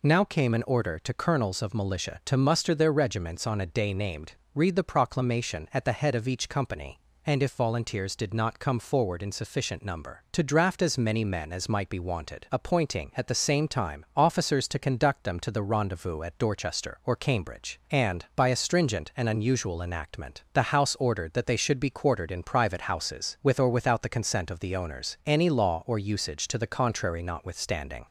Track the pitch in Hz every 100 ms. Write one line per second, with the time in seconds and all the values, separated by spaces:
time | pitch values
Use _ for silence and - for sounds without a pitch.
0 | 147 170 208 - 127 113 - 123 107 80
1 | - - - 160 101 92 107 113 98 92
2 | - - - 131 135 160 - 156 160 147
3 | 131 107 85 92 117 104 90 117 104 95
4 | 101 76 80 - _ 139 175 180 170 151
5 | 123 - 127 120 - 80 80 131 - 113
6 | 147 123 120 127 - 143 127 95 69 -
7 | _ _ - 139 135 - 113 117 113 107
8 | 95 - 104 110 113 - - 123 - 139
9 | 104 87 101 - 110 143 - 95 104 82
10 | 73 - _ - 139 151 180 - 170 131
11 | 110 113 104 87 76 90 - 104 95 92
12 | 87 85 - - - 131 - 175 151 -
13 | 73 - - 123 - 147 151 135 87 73
14 | - - 160 175 - 139 - 135 139 123
15 | 147 - - 87 - 110 101 110 101 87
16 | 92 78 82 - 110 101 87 - - -
17 | - 120 - 120 - - - - _ 143
18 | 113 87 - - 127 127 - 180 147 98
19 | 76 - 117 107 113 123 98 85 87 85
20 | 73 - 69 - _ 143 117 147 143 -
21 | 127 110 80 123 120 117 - 135 - -
22 | 147 107 82 90 - 131 110 90 - 85
23 | - 65 - - 143 127 127 120 131 117
24 | 117 117 104 104 85 85 95 92 85 67
25 | - - - 151 175 131 98 82 - 110
26 | 101 101 - 76 - 113 113 - 123 -
27 | 92 85 87 85 92 - - 80 67 60
28 | 60